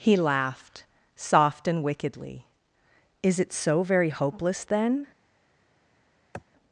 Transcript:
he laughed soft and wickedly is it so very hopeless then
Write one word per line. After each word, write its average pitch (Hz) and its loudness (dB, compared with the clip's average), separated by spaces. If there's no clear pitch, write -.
he 214 6
laughed 139 -2
soft - 2
and 165 -2
wickedly 135 -8
is 185 2
it - -2
so 165 0
very 180 2
hopeless 170 -4
then 233 -2